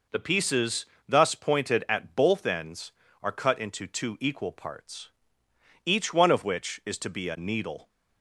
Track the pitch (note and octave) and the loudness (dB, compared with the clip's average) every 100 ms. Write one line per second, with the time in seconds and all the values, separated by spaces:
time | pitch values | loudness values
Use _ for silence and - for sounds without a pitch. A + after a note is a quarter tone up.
0 | _ - - F#3+ - C3 A#2 - - _ | _ -8 -2 -2 2 0 0 -4 -10 _
1 | - C3+ D#3 - - D3 C3 A2+ - G#2 | 2 4 4 2 0 0 2 0 2 -4
2 | E2+ - D#3 F#3+ A2+ E2+ D#2+ E2+ - _ | -2 2 4 4 0 -4 -6 -14 -16 _
3 | _ _ G2+ - C3+ B2 G#2+ - - - | _ _ -8 0 0 0 -4 -8 -10 -6
4 | A#2+ G#2 C3+ C#3+ F#2 - - C#2+ - - | -6 -4 -6 -4 -8 -8 -14 -14 -16 -16
5 | - _ _ _ _ _ _ _ - G#3 | -16 _ _ _ _ _ _ _ 0 0
6 | - E3 F3 B2 G2+ F2 - - - G2 | 2 6 6 6 2 -2 -4 -10 -8 -8
7 | A2+ F#2+ F2 D#2+ F2+ A2 F2 D2 _ _ | -8 -6 -6 -6 -4 -4 -6 -10 _ _
8 | _ _ | _ _